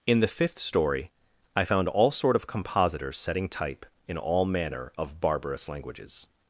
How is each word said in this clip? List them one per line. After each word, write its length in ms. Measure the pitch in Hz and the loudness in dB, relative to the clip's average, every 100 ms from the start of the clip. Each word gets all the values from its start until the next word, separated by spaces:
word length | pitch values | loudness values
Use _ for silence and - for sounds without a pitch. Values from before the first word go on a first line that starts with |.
| - | 4
In 120 | 117 | 4
the 80 | 110 | 4
fifth 300 | - 170 - | 2 -2 0
story 540 | - 90 76 69 - _ _ _ _ | -2 2 2 0 -6 _ _ _ _
I 80 | - | -2
found 240 | 92 95 90 | 2 2 2
all 220 | 101 123 | 4 4
sort 260 | - 135 | 4 2
of 120 | 117 - | 2 0
compositors 720 | 113 90 101 90 76 67 - | -8 -2 2 2 2 -6 -4
setting 300 | - 80 92 | -2 -2 -4
type 360 | - 76 67 - _ - | -4 -6 -6 -18 _ -8
in 80 | 85 | -6
all 300 | 71 90 95 | 0 2 2
manner 460 | 92 78 64 64 - | 0 -2 -6 -10 -6
of 220 | 78 76 | -8 -2
barbarous 500 | 82 73 71 67 - | 0 0 -2 -6 -6
languages. 600 | 71 62 - - - - _ | -8 -10 -12 -14 -16 -16 _